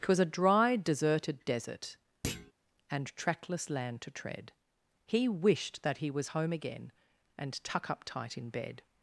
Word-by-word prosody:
'Twas 190 -1 +5
a 185 - +8
dry, 195 +8 +6
deserted 155 - +1
desert, 120 - -4 0.9
and 140 -3 -4
trackless 170 0 -2
land 125 -5 -4
to - - -9
tread; - - -9 0.5
He 230 +3 +3
wished 205 -1 +3
that 150 -2 0
he 150 -1 -2
was 140 -1 -2
home 160 +1 -1
again 140 - -6 0.5
and 140 -2 -5
tuck - - -2
up - - -6
tight 115 +1 -7
in 120 - -8
bed. - - -7
155 Hz, 155 wpm, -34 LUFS, 140-185 Hz, 0.9 s, a